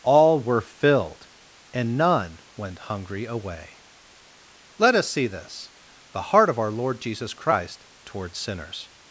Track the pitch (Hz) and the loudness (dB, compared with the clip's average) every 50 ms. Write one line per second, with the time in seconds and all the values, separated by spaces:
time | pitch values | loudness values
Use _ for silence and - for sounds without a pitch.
0 | - 131 139 151 156 160 160 147 117 117 123 113 - - - - - 147 143 127 | 4 6 6 8 8 6 4 2 2 0 0 0 0 -4 -6 2 4 4 4 4
1 | 92 78 - - - - - - - - - - - - - 123 120 117 120 135 | 2 -2 -10 -16 -20 -20 -20 -20 -20 -20 -20 -20 -20 -8 -6 -4 -2 -2 0 2
2 | 160 180 175 131 95 85 82 - - - - - 104 95 90 - - - 110 101 | 2 4 2 2 0 -4 -10 -18 -20 -20 -12 -10 -10 -10 -10 -14 -8 -8 -8 -8
3 | 95 90 101 98 117 113 117 117 101 95 85 80 76 - - - - - - - | -8 -10 -8 -8 -8 -6 -8 -8 -8 -8 -10 -12 -14 -20 -20 -20 -20 -20 -20 -20
4 | - - - - - - - - - - - - - - - - 214 247 240 208 | -20 -20 -20 -20 -20 -20 -20 -20 -20 -20 -20 -20 -20 -20 -2 2 4 4 4 4
5 | - - - 151 131 110 95 85 - - - - - - - - - - - - | 0 0 -2 -2 -2 -2 -4 -8 -14 -14 -16 -18 -18 -18 -20 -20 -20 -20 -20 -20
6 | - - - 101 - - - 208 220 180 131 117 110 107 107 117 123 131 127 - | -20 -10 -10 -10 -4 4 6 6 6 6 2 0 -2 -2 -2 -4 -4 -4 -4 -4
7 | - 120 107 - 120 104 - - - 156 - 98 90 85 - - - - - - | -6 -8 -8 -8 -8 -10 -10 -4 0 0 0 0 0 -6 -14 -18 -20 -20 -20 -20
8 | - - - 101 92 87 - - - - 101 90 76 - - - - - - - | -20 -12 -10 -10 -10 -8 -10 -10 -8 -8 -8 -8 -10 -12 -14 -16 -16 -18 -20 -20
9 | - - | -20 -20